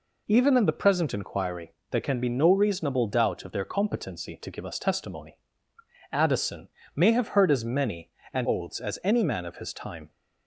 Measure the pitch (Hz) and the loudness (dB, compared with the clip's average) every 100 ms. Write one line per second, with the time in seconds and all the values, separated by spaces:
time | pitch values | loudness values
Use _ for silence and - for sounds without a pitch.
0 | _ _ - 220 262 254 196 - 202 180 | _ _ 2 4 6 4 2 4 2 4
1 | 160 107 98 98 92 87 82 _ _ 120 | 0 -2 -4 -2 -2 -4 -10 _ _ -2
2 | - 123 123 123 165 196 208 185 147 127 | 0 -2 0 2 4 4 2 0 -2 0
3 | 110 - 110 87 - 101 95 - 208 - | 0 2 0 -2 -6 -6 -4 -2 -2 -2
4 | - 90 - 82 - 92 92 - - 180 | -6 -10 -10 -10 -10 -8 -8 -4 -2 -2
5 | 104 80 76 - _ _ _ - _ _ | -6 -12 -12 -20 _ _ _ -20 _ _
6 | - 139 156 131 - 82 - _ - - | -8 -2 0 0 -2 -8 -14 _ -10 2
7 | 190 233 226 202 185 135 113 135 131 82 | 4 4 2 4 4 4 2 0 -2 -4
8 | - _ - 131 123 104 87 - 117 - | -12 _ -6 -2 0 -2 -4 -6 -6 -4
9 | 185 240 180 98 87 - - - - 85 | 0 2 2 0 -4 -8 -12 -10 -10 -10
10 | 78 _ _ _ | -12 _ _ _